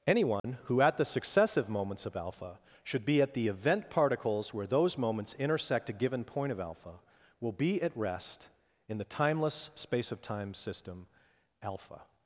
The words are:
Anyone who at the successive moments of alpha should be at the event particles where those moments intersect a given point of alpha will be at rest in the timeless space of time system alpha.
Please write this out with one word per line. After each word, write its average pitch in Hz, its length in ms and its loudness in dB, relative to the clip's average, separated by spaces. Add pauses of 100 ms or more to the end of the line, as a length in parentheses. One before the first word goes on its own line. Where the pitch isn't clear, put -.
Anyone 123 560 2
who 123 180 2
at 151 160 6
the 151 80 2
successive - 640 2
moments 98 360 -4
of 101 100 -8
alpha 90 440 -8 (240)
should 120 220 -4
be 147 160 6
at 139 140 2
the 117 120 2
event 110 420 2
particles 120 640 2
where 101 140 -4
those 160 300 4
moments 110 380 -2
intersect 143 540 0
a 113 40 -6
given 123 300 0
point 139 280 -4
of 101 80 -4
alpha 87 360 -10 (440)
will 117 120 -2
be 170 300 0
at 170 140 -2
rest 95 540 -4 (380)
in 110 100 -6
the 104 60 -4
timeless 151 720 0
space - 360 -2
of 107 100 -6
time 104 320 -6
system 92 540 -10 (540)
alpha. - 400 -10 (240)